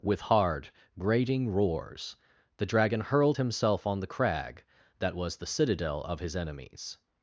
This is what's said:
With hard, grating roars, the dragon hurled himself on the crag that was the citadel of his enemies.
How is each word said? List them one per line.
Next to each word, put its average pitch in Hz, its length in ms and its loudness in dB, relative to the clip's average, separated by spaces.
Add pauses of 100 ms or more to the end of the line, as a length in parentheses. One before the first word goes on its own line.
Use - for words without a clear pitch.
With 101 200 0
hard, 90 480 2 (280)
grating 120 520 0
roars, 90 640 -2 (420)
the 104 80 0
dragon 110 360 2
hurled 143 360 4
himself 113 500 0
on 101 140 0
the 95 80 -6
crag 80 560 -2 (360)
that 90 160 0
was 87 220 -4
the - 100 -10
citadel 82 560 0
of 82 160 -4
his 82 160 -6
enemies. 76 640 -8 (260)